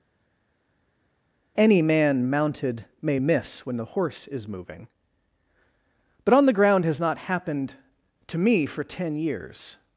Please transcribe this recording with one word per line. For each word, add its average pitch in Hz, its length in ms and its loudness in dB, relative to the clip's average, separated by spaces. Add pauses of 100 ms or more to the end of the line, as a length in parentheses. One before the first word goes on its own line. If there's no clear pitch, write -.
(1600)
Any 214 240 6
man 151 480 4
mounted 143 560 -2 (160)
may 147 180 0
miss 135 480 -2
when 127 120 -6
the 117 80 -6
horse 156 420 -6
is 120 220 -10
moving, 90 400 -12 (1400)
but 202 100 4
on 277 120 6
the 262 60 4
ground 196 320 4
has 156 160 -2
not 160 200 -2
happened 147 560 -6 (540)
to 165 100 -6
me 196 260 2
for 143 180 -8
ten 160 320 -8
years." 147 600 -8 (200)